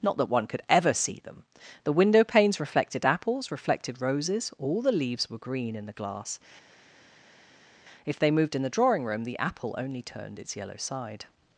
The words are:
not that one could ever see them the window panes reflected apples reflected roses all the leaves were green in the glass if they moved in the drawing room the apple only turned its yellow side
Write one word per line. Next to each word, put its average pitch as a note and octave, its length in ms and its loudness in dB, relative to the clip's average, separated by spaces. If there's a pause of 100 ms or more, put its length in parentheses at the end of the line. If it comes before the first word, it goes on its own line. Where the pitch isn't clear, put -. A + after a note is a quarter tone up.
not F#3+ 160 0
that B2 120 2
one A2+ 180 2
could - 220 -8
ever D#3+ 240 6
see - 300 -4
them - 200 -18 (400)
the D#3 80 0
window G#3 320 8
panes G#3 360 4
reflected - 460 0
apples A#3 460 0
reflected - 500 -2
roses D3 560 -2
all D#3 240 -2
the C4 100 2
leaves C3 380 -2
were A2+ 80 -10
green A#2+ 380 -6
in G#2 100 -8
the G#2 80 -12
glass G2+ 460 -8 (1700)
if D3 120 -4
they D3+ 120 4
moved D#3 240 2
in C3+ 80 -2
the C3 80 -2
drawing A3+ 340 2
room A2+ 200 -4
the B2 140 -8
apple B2+ 400 -6
only C3 240 -6
turned G#2 360 -12
its - 180 -12
yellow G2 200 -10
side A2+ 500 -10 (300)